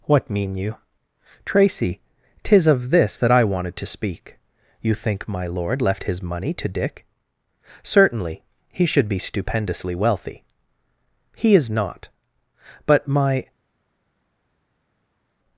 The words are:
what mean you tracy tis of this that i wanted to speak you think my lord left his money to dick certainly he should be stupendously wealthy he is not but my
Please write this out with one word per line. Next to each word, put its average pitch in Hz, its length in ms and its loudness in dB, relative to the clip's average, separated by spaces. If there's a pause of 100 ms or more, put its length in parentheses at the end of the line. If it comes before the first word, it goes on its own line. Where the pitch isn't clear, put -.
what 147 260 2
mean 101 240 -2
you 98 220 -6 (680)
tracy 196 560 0 (400)
tis 190 240 4
of 127 240 2
this 143 280 2
that 120 140 0
i 123 120 4
wanted 92 340 -2
to - 80 -8
speak - 540 -8 (420)
you 110 140 0
think 101 320 -6
my 92 180 -4
lord 90 340 -4
left 101 260 0
his 95 180 -4
money 90 320 -4
to - 120 -8
dick 95 380 -6 (800)
certainly 110 600 0 (280)
he 175 160 0
should 127 200 0
be 101 120 -2
stupendously 92 760 -4
wealthy 98 500 -2 (920)
he 220 180 4
is 143 160 4
not 107 400 -6 (760)
but 147 200 2
my 139 380 0 (2000)